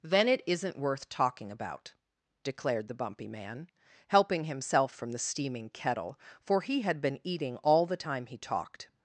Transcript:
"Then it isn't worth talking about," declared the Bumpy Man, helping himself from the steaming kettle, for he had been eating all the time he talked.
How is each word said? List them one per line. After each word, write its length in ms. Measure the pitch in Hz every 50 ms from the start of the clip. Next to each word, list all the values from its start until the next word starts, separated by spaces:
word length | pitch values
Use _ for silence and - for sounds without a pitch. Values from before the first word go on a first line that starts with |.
"Then 260 | - 160 185 196 220
it 140 | 247 262 - -
isn't 340 | - 180 170 190 185 - -
worth 300 | 139 139 135 135 - _
talking 420 | - - 135 127 - - 113 101
about," 420 | 104 - 110 90 71 - _ - _ _ _ _ _ _ _ _ _ _ _
declared 440 | 135 131 - - 143 120 110 110
the 60 | 104 123
Bumpy 340 | 127 123 104 101 - 110
Man, 400 | 104 113 107 101 101 113 131 165 _ _ _ _ _ - - _
helping 380 | _ - 202 196 - - 160 156
himself 520 | 160 143 135 127 - - 135 135 131
from 220 | - - 120 120
the 60 | 120 117
steaming 520 | - - - - 139 135 123 117 110 110
kettle, 480 | - - - 139 120 117 85 90 131 _ - - - -
for 200 | _ - 196 190
he 220 | - - 269 285
had 180 | 214 190 160 147
been 200 | 143 139 139 - _
eating 320 | 180 180 160 151 127 123 -
all 280 | - 151 156 165 175
the 100 | 170 185
time 300 | 175 - 165 139 127 123
he 120 | - 127 113
talked. 500 | - - 120 90 80 - - - - _ _ _